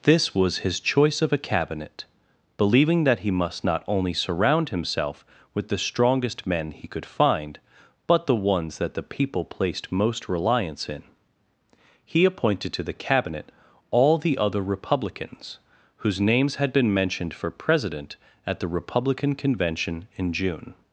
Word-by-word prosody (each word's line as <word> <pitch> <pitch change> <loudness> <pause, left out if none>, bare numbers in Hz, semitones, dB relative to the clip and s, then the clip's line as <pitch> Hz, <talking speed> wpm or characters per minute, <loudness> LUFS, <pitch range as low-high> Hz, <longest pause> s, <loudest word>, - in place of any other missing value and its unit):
This 165 +2 +5
was 95 -1 +1
his 95 -1 0
choice 150 +2 +3
of 160 - +2
a 145 - +4
Cabinet. 80 - -4 0.5
Believing 145 +11 +5
that 130 -5 +4
he 105 - -2
must 85 -2 -2
not 85 -4 0
only 95 -3 -1
surround 140 - +2
himself 80 -6 -3 0.3
with - - -4
the - - -2
strongest 125 -3 +1
men 80 -4 -2
he - - -15
could - - -8
find, 75 0 +1 0.5
but 170 0 +4
the 130 - +3
ones 95 -6 -1
that - - -3
the - - -5
people 135 -11 -3
placed - - -4
most 110 +5 -1
reliance 90 - 0
in, - - -8 1.0
he 165 +2 +3
appointed 115 - 0
to - - -3
the - - -7
Cabinet - - -1 0.4
all 140 +7 +6
the 155 -3 0
other 105 -1 0
Republicans 100 0 -4 0.4
whose 100 -2 -2
names 125 +7 +3
had 140 -1 0
been 120 -6 +3
mentioned 90 -4 -1
for - - -5
President 70 -1 -1 0.3
at - - -3
the 90 - -3
Republican 130 - -1
convention 85 - -2
in 90 -2 -3
June. 85 -1 -4
100 Hz, 155 wpm, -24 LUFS, 90-140 Hz, 1.0 s, all